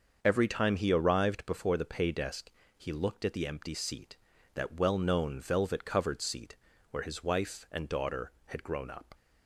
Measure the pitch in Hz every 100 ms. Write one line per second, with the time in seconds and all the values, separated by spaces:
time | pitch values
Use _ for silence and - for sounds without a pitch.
0 | _ _ 104 113 117 - 107 98 101 87
1 | 85 92 98 101 - 90 98 87 80 -
2 | 85 80 67 - - _ _ _ - 76
3 | 98 - 101 92 73 76 - 78 - 60
4 | - - _ _ _ - 67 80 90 98
5 | 90 87 78 67 - 90 98 - - 98
6 | 90 69 - 60 57 - _ _ _ 71
7 | 73 78 82 90 101 - - - 78 71
8 | 67 65 - _ - - - 73 64 -
9 | - - _ _